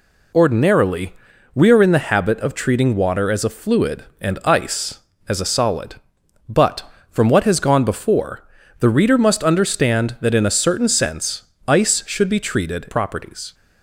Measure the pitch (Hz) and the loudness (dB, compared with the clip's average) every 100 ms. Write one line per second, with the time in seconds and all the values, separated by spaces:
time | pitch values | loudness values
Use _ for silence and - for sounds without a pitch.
0 | _ _ _ 165 170 113 160 196 95 87 | _ _ _ 2 2 4 2 2 2 -2
1 | 92 - _ _ _ 127 202 233 190 165 | -10 -14 _ _ _ 2 4 6 6 2
2 | - 104 95 113 107 - - 123 131 101 | 2 -2 0 -2 -4 -4 -2 0 0 2
3 | 92 92 98 104 113 - - 226 78 73 | 0 -2 -2 -2 -4 -6 -2 0 0 -6
4 | - _ 101 95 - 165 - - - - | -14 _ -6 -4 0 0 -2 -8 -10 -12
5 | _ _ - 92 92 - 117 82 - - | _ _ -8 -6 -4 -2 -2 -2 -8 -18
6 | _ _ _ _ - 110 127 - - _ | _ _ _ _ -4 0 0 0 -20 _
7 | _ - 113 160 214 175 139 139 110 - | _ 0 4 4 2 0 2 2 0 -2
8 | - 185 71 - _ - _ _ 120 120 | -2 -2 -2 -14 _ -20 _ _ 2 2
9 | 220 262 220 208 156 165 196 - 131 113 | 4 4 2 2 0 2 0 0 0 0
10 | 117 - 117 110 104 - - 180 233 - | -2 -2 0 2 0 0 -2 0 -2 0
11 | - 160 - - _ _ - 156 214 - | -4 -6 -10 -10 _ _ 0 2 2 -4
12 | - - 190 110 - 117 85 87 - 120 | -6 -4 -2 -2 -4 -6 -4 -8 -6 -6
13 | 101 - - - - _ _ _ | -4 -8 -12 -18 -18 _ _ _